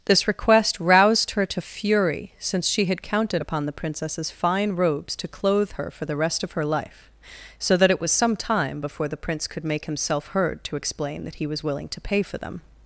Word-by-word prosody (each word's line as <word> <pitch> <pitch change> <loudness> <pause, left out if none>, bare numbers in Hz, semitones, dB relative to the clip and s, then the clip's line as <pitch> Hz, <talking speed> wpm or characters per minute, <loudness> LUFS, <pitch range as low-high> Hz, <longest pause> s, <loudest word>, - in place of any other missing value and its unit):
This 200 +1 +5
request 220 0 +4
roused 190 +6 +7
her 200 -2 +1
to 180 - -4
fury, 205 -2 -1
since 185 -3 -1
she 210 -2 +3
had 185 -1 -2
counted 210 -6 -1
upon 150 0 -4
the 145 - -4
Princess's 155 +1 -5
fine 195 +4 0
robes 175 -5 0
to - - -6
clothe 200 0 0
her - - -7
for 155 - -9
the 150 -2 -4
rest 160 +4 0
of 190 - -5
her 160 -3 -2
life, 150 0 -5 0.5
so 185 - +3
that 190 +1 +6
it 185 - +1
was 170 -1 0
some 230 -3 +4
time 210 -7 -1
before 150 +1 -5
the 155 - -7
Prince 160 +1 -4
could 165 -2 -10
make 150 -1 -3
himself 150 0 -2
heard 190 -4 -1
to 150 - -5
explain 145 +1 -5
that 160 - -11
he 155 - -4
was 150 +1 -5
willing 145 -2 -4
to - - -8
pay 200 0 0
for - - -9
them. - - -11
170 Hz, 220 wpm, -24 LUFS, 155-200 Hz, 0.5 s, roused